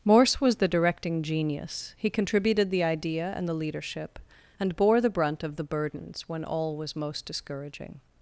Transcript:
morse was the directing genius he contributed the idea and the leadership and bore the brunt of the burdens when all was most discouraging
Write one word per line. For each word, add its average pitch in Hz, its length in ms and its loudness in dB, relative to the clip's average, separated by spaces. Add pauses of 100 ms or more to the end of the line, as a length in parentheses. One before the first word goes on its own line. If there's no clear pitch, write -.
morse 226 380 6
was 247 140 4
the 190 120 2
directing 170 540 0
genius 156 720 -4
he - 140 -2
contributed 202 640 2
the 185 120 2
idea 160 540 -2
and 175 100 -2
the 165 60 -2
leadership 156 640 -6 (400)
and 190 200 -2
bore 220 240 6
the 233 80 2
brunt 156 340 0
of 147 140 -6
the 165 60 -6
burdens 151 680 -6
when 160 160 -6
all 160 320 -4
was 151 180 -10
most 151 300 -8
discouraging 143 760 -12 (220)